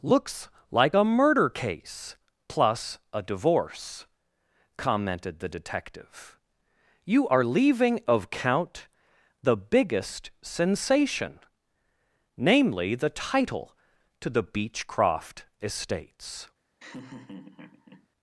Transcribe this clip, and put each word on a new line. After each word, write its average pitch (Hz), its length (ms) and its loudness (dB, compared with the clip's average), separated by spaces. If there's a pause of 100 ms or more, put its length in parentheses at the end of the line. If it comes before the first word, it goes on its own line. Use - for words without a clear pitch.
"Looks - 460 0 (220)
like 135 240 4
a 196 100 6
murder 233 460 4
case - 640 -8 (320)
plus - 520 0 (140)
a 104 80 -4
divorce," 101 840 -2 (720)
commented 95 640 -2
the 92 80 -6
detective. - 920 -12 (640)
"You 254 240 4
are 127 160 6
leaving 240 640 4
of 110 240 2
count 139 560 -2 (560)
the 123 140 4
biggest 120 760 -2 (100)
sensation, 202 1000 -2 (960)
namely, 127 580 2
the 151 140 -2
title - 680 -4 (440)
to - 80 -6
the 117 140 0
Beechcroft - 1040 -2 (140)
estates. - 880 -10 (1700)